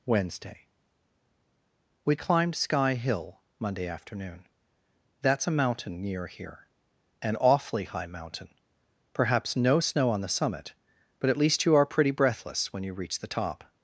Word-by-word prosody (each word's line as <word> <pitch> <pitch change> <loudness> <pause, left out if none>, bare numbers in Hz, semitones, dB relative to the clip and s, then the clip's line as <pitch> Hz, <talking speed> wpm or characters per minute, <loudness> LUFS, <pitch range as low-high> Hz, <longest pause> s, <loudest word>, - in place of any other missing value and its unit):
Wednesday 100 -8 -2 1.4
We 150 - +4
climbed 170 +1 +1
Sky 135 -4 +2
Hill 120 -7 -4 0.2
Monday 95 -4 -4
afternoon. 90 +1 -11 0.7
That's 135 +1 +2
a - - +1
mountain 120 - -1
near 95 -3 -5
here; - - -15 0.5
an 110 -1 -1
awfully 130 -6 +3
high 90 -1 -7
mountain, 85 -2 -11 0.6
perhaps - - +1
no 125 +5 +5
snow 160 -6 +2
on 105 -4 0
the 100 - -7
summit - - -2 0.5
but 130 - +5
at 130 - 0
least 150 +1 +4
you 165 - +5
are 145 -1 +8
pretty 145 -1 +2
breathless 135 -4 0
when 95 - -7
you 95 0 -6
reach 90 -2 -5
the - - -10
top. - - -5
120 Hz, 145 wpm, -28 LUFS, 95-140 Hz, 1.4 s, are